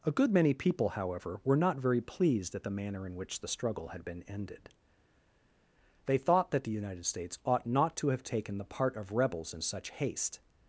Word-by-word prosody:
A 155 - +2
good 265 - +4
many 160 -7 +7
people, 180 +5 +2
however, 90 -3 -5
were 135 +1 +5
not 175 +1 +4
very 125 -2 +2
pleased 115 - +1
at 100 - -6
the 100 - -4
manner 100 -1 -5
in 90 -1 -9
which 95 +1 -6
the - - -10
struggle 80 - -3
had 90 -2 -11
been 85 0 -9
ended. 100 -1 -10 1.4
They 135 0 +4
thought 175 +7 +4
that 140 -2 +1
the 115 - -4
United 100 -5 -6
States 90 +1 -2
ought 125 -1 +2
not 140 +7 +3
to 150 - 0
have 130 -2 +1
taken 105 -4 -3
the 100 - -5
part 130 +6 -1
of 105 -2 -9
rebels 105 -9 0
in 80 - -11
such - - -2
haste. - - -2
110 Hz, 210 wpm, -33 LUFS, 95-135 Hz, 1.4 s, many